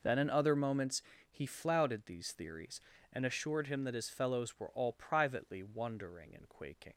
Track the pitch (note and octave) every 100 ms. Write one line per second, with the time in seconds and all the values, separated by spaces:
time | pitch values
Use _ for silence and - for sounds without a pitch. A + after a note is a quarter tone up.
0 | A2 B2+ C#3+ C#3+ D3 C#3+ C#3 C#3 C3+ -
1 | - - - - C#3 - F3 E3 D3 A2
2 | - F2 - - D#2+ D#2+ - - - -
3 | - B2+ C3 - D#3 D3+ C#3+ C#3 C3 A#2+
4 | - - C3 B2+ A#2 - G#2 - B2 -
5 | - D#3 D3 B2+ - F#2+ G2 A2 A#2 A2
6 | F#2 F2 C#2+ G1+ - - D2 - -